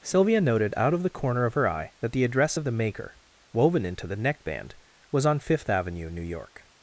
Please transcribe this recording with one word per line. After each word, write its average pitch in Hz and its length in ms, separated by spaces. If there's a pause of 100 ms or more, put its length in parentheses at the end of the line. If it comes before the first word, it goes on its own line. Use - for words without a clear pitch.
Sylvia 208 380
noted 110 340
out 139 200
of 175 80
the 180 80
corner 123 340
of 117 80
her 131 160
eye 78 300
that 120 120
the 127 120
address 131 340
of 156 80
the 143 80
maker, 113 460 (380)
woven 135 320
into 90 200
the 92 100
neckband, 104 600 (360)
was 139 120
on 151 140
Fifth 147 320
Avenue, 87 400
New 85 120
York. - 440 (160)